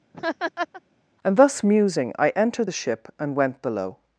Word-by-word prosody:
And 195 0 +2
thus 280 +1 +6
musing 205 - +2
I 150 - +4
entered 225 +1 0
the 185 - -6
ship 110 -6 -5
and 145 -2 -5
went 135 -1 0
below. 95 -4 -5
165 Hz, 145 wpm, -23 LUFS, 135-210 Hz, -, thus